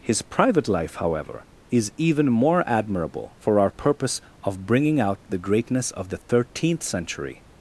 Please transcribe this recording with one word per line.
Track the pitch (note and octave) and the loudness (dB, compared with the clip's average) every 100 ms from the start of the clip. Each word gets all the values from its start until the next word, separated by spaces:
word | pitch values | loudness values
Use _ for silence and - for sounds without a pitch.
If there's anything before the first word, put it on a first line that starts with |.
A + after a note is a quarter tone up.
His | - A2+ | -2 -2
private | - - A#3 F3+ A#2+ | -2 2 4 4 2
life | F2+ E2 | -2 -2
however, | - F2 D#2 C2+ A#1 - - - | -4 -2 -2 -6 -14 -18 -20 -2
is | B2 G#2 | 0 0
even | - D#3+ D3 C#3+ | 0 0 2 2
more | A#2 C#3 F3 - | 4 4 2 2
admirable | A2+ A2 F#2 D#2 - - - | 0 0 -4 -4 -6 -12 -6
for | - G#2 | 2 4
our | G2 | 4
purpose | - D3 C#3+ C3 - - - | 2 0 0 -2 -6 -10 -8
of | - F#2+ | -8 -6
bringing | F#2+ A#2+ D3+ D3+ | 0 2 2 2
out | G2+ G2 - | 0 -2 -6
the | G2 | -6
greatness | F2+ G#2+ A#2+ B2 - | 0 0 0 -4 -4
of | - F#2 | -10 -10
the | F#2 | -10
Thirteenth | - A#2+ A#2+ - E3 E3 | 0 0 0 -2 -2 -2
Century. | - F#2 E2 - C#2 - - - | -4 -6 -6 -8 -10 -12 -20 -20